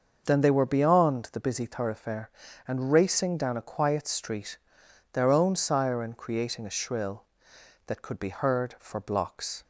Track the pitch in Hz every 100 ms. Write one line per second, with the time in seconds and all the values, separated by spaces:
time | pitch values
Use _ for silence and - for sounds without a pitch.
0 | _ _ - 143 143 139 131 139 147 180
1 | 160 131 113 113 135 120 117 - 120 104
2 | - 110 110 _ - - - 131 131 151
3 | 185 - 185 170 135 117 - - 147 151
4 | - - - 107 - - _ _ _ _
5 | _ 131 127 147 180 185 - 139 131 120
6 | 113 117 - 113 120 - 104 - - 120
7 | 101 101 _ _ _ - - _ - 110
8 | - 113 98 - 139 127 123 - - 107
9 | - 101 87 - - -